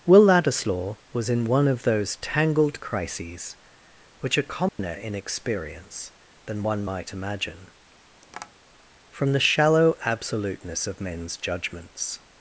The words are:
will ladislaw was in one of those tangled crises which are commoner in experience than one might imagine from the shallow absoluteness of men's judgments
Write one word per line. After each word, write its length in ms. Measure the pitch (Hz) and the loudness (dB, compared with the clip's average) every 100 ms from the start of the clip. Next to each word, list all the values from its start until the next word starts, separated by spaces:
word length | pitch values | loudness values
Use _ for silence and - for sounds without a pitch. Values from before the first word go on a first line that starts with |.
will 200 | - 196 | 10 10
ladislaw 720 | 202 180 156 - 107 90 92 107 _ | 10 6 4 0 -2 -2 -4 -8 _
was 160 | 120 113 | -4 0
in 160 | 120 | 0
one 220 | 113 131 143 | 2 2 2
of 160 | 127 | 2
those 320 | 123 107 101 - | 2 0 -2 -6
tangled 640 | - 151 156 151 151 - | -4 0 2 2 2 0
crises 760 | - 104 87 - 85 87 - - - _ _ - - _ | -6 -6 -6 -8 -10 -12 -14 -16 -20 _ _ -20 -20 _
which 160 | 131 | -2
are 80 | - | -2
commoner 500 | - - 185 - 90 | -4 -4 -4 -2 -6
in 200 | 85 113 | -6 -8
experience 1000 | 101 - - - 104 78 76 95 - - _ _ _ - | -8 -8 -8 -4 -4 -6 -12 -16 -16 -16 _ _ _ -10
than 160 | 104 | -4
one 260 | 104 107 | -2 -2
might 300 | 101 95 87 | -4 -6 -8
imagine 560 | 95 98 101 - 85 92 _ _ _ _ _ - - - _ _ _ _ _ _ | -8 -6 -6 -8 -10 -20 _ _ _ _ _ -18 -16 -16 _ _ _ _ _ _
from 240 | - 139 | -2 0
the 60 | 139 | 2
shallow 580 | - - 151 160 165 - 113 | 2 4 4 6 4 2 -4
absoluteness 840 | 113 - 110 101 95 90 82 - | -4 -4 -4 -4 -6 -8 -6 -6
of 140 | 95 | -6
men's 340 | 95 85 82 - | -6 -6 -8 -8
judgments 840 | - 90 - 85 82 - - - _ _ | -6 -6 -6 -10 -16 -10 -10 -10 _ _